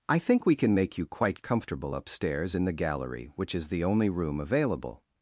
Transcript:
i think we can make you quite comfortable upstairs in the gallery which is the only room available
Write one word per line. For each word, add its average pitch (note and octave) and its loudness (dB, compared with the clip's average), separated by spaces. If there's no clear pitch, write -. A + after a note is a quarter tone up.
i D#3+ 4
think B3 2
we E3 8
can A2+ 4
make F#2+ 2
you F2 -2
quite - -2
comfortable D2 -2
upstairs D#2 -4
in F2+ 2
the F#2 0
gallery C#2 -4
which F#2 -4
is E2 -4
the E2+ -2
only G#2 2
room E2 -2
available D2+ -4